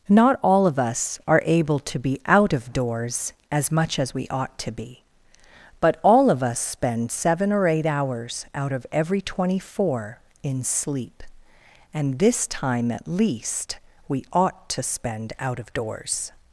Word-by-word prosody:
Not 230 +6 +7
all 190 0 +6
of 155 -6 0
us 125 -1 -1
are 160 +1 +6
able 160 -3 +3
to 155 - -6
be 135 0 -3
out 200 +3 +7
of 125 -5 -3
doors 120 -1 -2 0.2
as 145 -1 0
much 160 +1 +1
as 135 -4 -2
we 130 - -5
ought 130 -1 -5
to 125 - -6
be, 115 +3 -13 0.8
but 160 -2 +4
all 245 +7 +8
of 135 - +2
us 120 -1 -1
spend 115 -3 -2
seven 185 +5 +1
or 200 -3 +3
eight 160 -1 +1
hours 130 -6 -3
out 140 -1 -4
of 130 -2 -5
every 175 +6 0
twenty 185 0 -2
four 125 - -4 0.3
in 130 -3 -3
sleep, 130 0 -2 0.7
and 140 -4 -2
this 230 +5 +4
time 120 -4 -2
at 110 - -9
least 180 - -2 0.3
we 135 -3 -3
ought 185 +1 +1
to 130 - -3
spend 110 -4 -4
out 130 -2 -4
of 120 - -12
doors. - - -4
140 Hz, 165 wpm, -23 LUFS, 125-175 Hz, 0.8 s, all